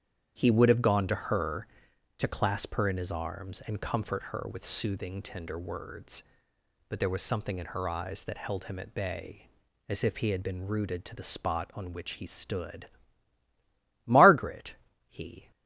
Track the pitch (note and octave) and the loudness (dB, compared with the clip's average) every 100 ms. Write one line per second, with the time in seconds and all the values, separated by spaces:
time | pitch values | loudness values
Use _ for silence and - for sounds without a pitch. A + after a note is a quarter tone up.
0 | _ _ _ - B2 A2 A#2+ A#2+ A2+ G2+ | _ _ _ 2 4 8 8 8 6 4
1 | F#2+ G#2 - G2+ D#2 D#2 - - _ _ | 2 -2 0 -2 0 -4 -10 -20 _ _
2 | _ - - - G#2 G#2 - - G2+ F#2 | _ -6 -4 0 0 0 -2 0 0 -2
3 | F2+ E2+ E2 F2 F#2+ F2 - G#2 - A#2 | -4 -4 -6 -8 -10 -10 -6 -6 -2 -4
4 | - - - - G#2 - - - G#2+ G2 | -2 -6 -6 -8 -8 -6 -2 -2 -2 -4
5 | F#2 F#2+ - F#2 E2 E2 F2+ F#2 - E2+ | -6 -6 -8 -8 -8 -8 -6 -8 -8 -14
6 | - - - _ _ _ _ _ _ G2+ | -6 -6 -6 _ _ _ _ _ _ -2
7 | F#2+ F#2+ - A2 G2+ F#2 E2+ F2+ F2+ E2+ | -2 2 2 2 -2 -6 -6 -4 -4 -4
8 | F2+ G2 - - - G2 - F#2 - - | -4 -6 -6 -8 -6 -6 -6 -10 -8 -6
9 | F#2+ F2+ F2+ - - _ _ _ - G2+ | -4 -6 -10 -16 -20 _ _ _ -4 0
10 | A#2 - A2 F#2+ F#2+ F2+ F#2+ G#2+ G2+ F2+ | 0 0 -2 0 -2 -6 -4 -2 -2 -4
11 | - - - - F#2 E2+ E2 - F2+ E2+ | -6 -4 -2 0 -2 -4 -6 -10 -8 -8
12 | - - F2+ - - F#2+ E2+ F#2 - - | -8 -8 -4 -4 -2 -4 -6 -10 -16 -20
13 | _ _ _ _ _ _ _ _ _ _ | _ _ _ _ _ _ _ _ _ _
14 | - B2+ F#3 D3+ D2+ - - - _ _ | 4 10 12 10 2 -6 -10 -10 _ _
15 | _ - - - - _ | _ -12 -12 -12 -20 _